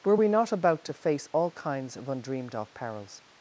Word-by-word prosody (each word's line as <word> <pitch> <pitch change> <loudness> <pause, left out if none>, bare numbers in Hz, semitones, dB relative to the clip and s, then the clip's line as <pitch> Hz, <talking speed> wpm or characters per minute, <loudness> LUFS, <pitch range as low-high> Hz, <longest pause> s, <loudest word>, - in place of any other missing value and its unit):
Were 205 +1 +7
we 215 0 +7
not 220 +1 +4
about 170 -5 +3
to 155 - -5
face 145 0 -1
all 165 +3 +3
kinds 135 -6 -6
of 125 - -12
undreamed 130 -1 -5
of 105 -1 -7
perils? 110 -5 -10
145 Hz, 210 wpm, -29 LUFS, 125-175 Hz, -, Were